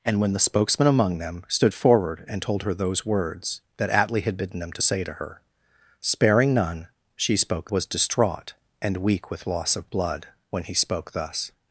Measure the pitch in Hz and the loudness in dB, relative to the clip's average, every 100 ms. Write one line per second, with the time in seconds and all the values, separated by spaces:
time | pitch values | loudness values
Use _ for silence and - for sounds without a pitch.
0 | - 104 104 98 - 104 107 - 143 135 | 0 2 2 2 2 2 2 4 4 4
1 | 95 87 82 87 - - 120 - 127 117 | 2 0 -6 -10 -6 2 2 4 6 6
2 | 87 80 - 104 - 101 104 92 92 95 | 4 -6 -8 -6 -2 -2 -2 -2 -2 -2
3 | 110 104 82 87 - - _ - 104 101 | -2 -2 -2 -6 -10 -10 _ -6 2 2
4 | 104 113 101 98 95 90 85 - - 98 | 2 0 -2 -4 -6 -6 -10 -4 -2 -2
5 | 90 73 73 - _ _ _ _ _ _ | -4 -8 -10 -12 _ _ _ _ _ _
6 | - - 110 107 135 127 85 82 85 _ | -8 2 6 6 6 2 0 -6 -12 _
7 | _ - - 104 - 85 - 98 - 87 | _ -6 -2 0 0 -4 -2 -4 -2 -4
8 | - - 107 76 - - _ _ 104 92 | -2 2 2 0 -14 -20 _ _ -4 0
9 | 98 98 - 87 - 87 80 101 - 95 | 0 0 -2 -8 -4 -4 -2 -4 -4 -2
10 | 87 76 - _ _ 95 82 90 - 87 | -2 -4 -10 _ _ -8 -4 -4 -2 -4
11 | - 87 78 - - _ _ | -4 -6 -6 -8 -12 _ _